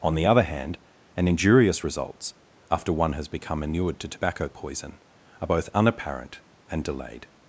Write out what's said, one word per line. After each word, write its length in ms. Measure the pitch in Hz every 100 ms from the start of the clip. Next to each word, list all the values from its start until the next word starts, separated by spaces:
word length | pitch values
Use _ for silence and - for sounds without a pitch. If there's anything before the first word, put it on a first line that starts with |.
On 140 | 82
the 100 | 80
other 180 | 87 120
hand, 340 | 80 73 69 87 _ _ _
an 120 | - 90
injurious 580 | 85 95 127 107 82
results, 520 | 76 73 64 - - _ _ _ _
after 220 | 82 -
one 200 | 78 82
has 160 | 73 76
become 340 | 78 - 80
inured 360 | 76 82 90 76
to 100 | -
tobacco 400 | - 92 - 78
poison, 500 | - 73 67 73 76 _ _ _ -
are 60 |
both 260 | - 85 -
unapparent 640 | 104 113 113 76 65 64 - _ _ -
and 140 | 80
delayed. 440 | 73 67 62 58 - _